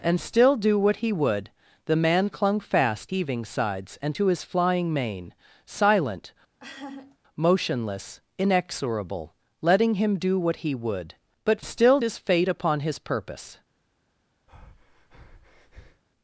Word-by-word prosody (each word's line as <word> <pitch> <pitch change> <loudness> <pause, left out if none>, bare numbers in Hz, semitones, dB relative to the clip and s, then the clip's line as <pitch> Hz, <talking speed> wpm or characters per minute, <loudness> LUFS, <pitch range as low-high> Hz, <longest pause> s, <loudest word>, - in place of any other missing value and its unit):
And 170 +1 +2
still, 250 +9 +5
do 210 -3 +2
what 205 +1 +3
he 225 -1 -2
would, 110 - -1 0.3
the 160 - +1
man 165 +5 +3
clung 200 +1 0
fast 115 - 0
heaving 140 -12 -4
sides 95 -3 -5
and 145 +1 -4
to 200 +3 0
his 180 -4 +1
flying 180 -1 0
mane, 105 - -5 0.3
silent, 180 - +1 1.0
motionless, 125 - -1 0.2
inexorable, 130 - -2 0.3
letting 200 +7 +4
him 205 -1 0
do 185 +2 0
what 170 -2 -1
he 150 -4 -4
would, 105 -9 -6 0.3
but 215 -1 +2
still 255 +4 +5
as 230 -2 -2
Fate 180 -2 +1
upon 165 -4 -1
his 150 -1 -4
purpose. - - -8
175 Hz, 120 wpm, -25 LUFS, 125-200 Hz, 1.0 s, still